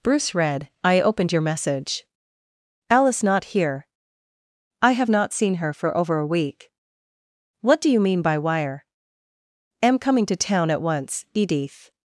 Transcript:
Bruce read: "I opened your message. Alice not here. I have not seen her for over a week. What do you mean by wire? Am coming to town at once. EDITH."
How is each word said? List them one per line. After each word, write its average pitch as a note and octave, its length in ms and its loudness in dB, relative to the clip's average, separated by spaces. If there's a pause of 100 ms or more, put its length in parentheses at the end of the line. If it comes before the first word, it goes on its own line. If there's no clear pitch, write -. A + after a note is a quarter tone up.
Bruce C#4+ 300 0
read: D3 360 -2 (140)
"I F#3 160 4
opened F#3+ 320 0
your D#3+ 120 0
message. D3+ 600 -4 (840)
Alice B3+ 320 2
not G3 320 0
here. D3 340 -2 (920)
I B3 120 4
have A#3+ 180 0
not G#3 240 0
seen F#3+ 220 0
her D#3+ 180 -4
for - 220 -4
over E3+ 220 0
a D3+ 80 -2
week. D3+ 440 -4 (880)
What B3+ 220 2
do D#4+ 80 2
you A#3 100 4
mean F#3+ 220 2
by D#3 160 0
wire? D3+ 480 -4 (960)
Am B3+ 160 2
coming B3+ 300 2
to F#3 100 -2
town F3 320 0
at D3+ 120 0
once. D#3 520 -4
EDITH." D#3+ 560 -4 (180)